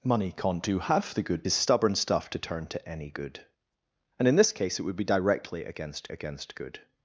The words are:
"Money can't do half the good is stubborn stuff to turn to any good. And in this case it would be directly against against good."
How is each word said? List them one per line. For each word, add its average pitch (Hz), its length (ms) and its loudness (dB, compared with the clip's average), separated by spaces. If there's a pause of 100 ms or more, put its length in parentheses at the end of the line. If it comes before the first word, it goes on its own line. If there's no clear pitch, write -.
"Money 110 280 2
can't 90 320 -2
do 98 160 2
half - 340 0
the 110 80 0
good 87 240 -2
is 95 80 0
stubborn 113 420 4
stuff - 360 0
to - 80 -6
turn 82 280 -6
to - 220 -8
any 78 200 -8
good. 71 360 -10 (720)
And 127 100 4
in 127 80 6
this 208 160 8
case - 280 -4
it 98 40 -4
would 87 140 -4
be 101 80 0
directly 95 600 2
against - 460 -10
against - 480 -10
good." 67 260 -12 (220)